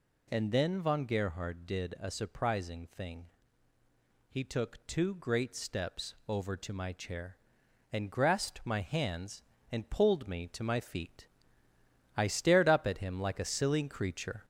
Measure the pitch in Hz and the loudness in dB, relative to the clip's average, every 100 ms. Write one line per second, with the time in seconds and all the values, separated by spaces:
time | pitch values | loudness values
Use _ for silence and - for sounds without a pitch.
0 | _ _ _ 113 107 120 160 190 160 151 | _ _ _ -2 2 4 2 2 2 0
1 | 123 110 101 82 87 85 87 95 90 - | 2 2 2 0 -4 -6 -4 -2 -2 -4
2 | 98 - 104 - 120 104 87 85 85 - | -6 -4 -6 -2 0 0 -4 -8 -10 -10
3 | 90 82 85 _ _ _ _ _ _ _ | -10 -10 -16 _ _ _ _ _ _ _
4 | _ _ _ 131 127 127 113 - - 156 | _ _ _ -6 -2 -2 -2 -6 -6 0
5 | 185 185 127 117 131 - - 104 87 - | 0 -2 0 2 0 -6 -6 -4 -4 -6
6 | - - - 104 95 95 - 98 92 87 | -10 -12 -4 -2 -2 -6 -4 -4 -6 -6
7 | - 87 90 - _ _ _ _ _ 107 | -8 -6 -8 -14 _ _ _ _ _ -4
8 | 104 - 147 196 - - 123 107 92 160 | -2 2 4 4 -2 -8 -2 -2 0 -2
9 | 123 85 95 - _ _ - 117 110 - | -2 -2 -8 -12 _ _ -6 -6 -4 2
10 | 214 180 95 87 87 - 113 120 - 87 | 4 4 -2 -6 -6 -4 0 0 -2 -6
11 | 85 - - _ _ _ _ _ _ _ | -6 -12 -20 _ _ _ _ _ _ _
12 | _ - 107 - 165 180 160 156 - 92 | _ 0 0 2 6 8 8 6 4 -2
13 | 95 92 98 95 90 - 139 151 143 - | -4 0 -2 -2 -4 0 2 2 -2 -2
14 | 95 - - 104 | -2 -2 -8 -8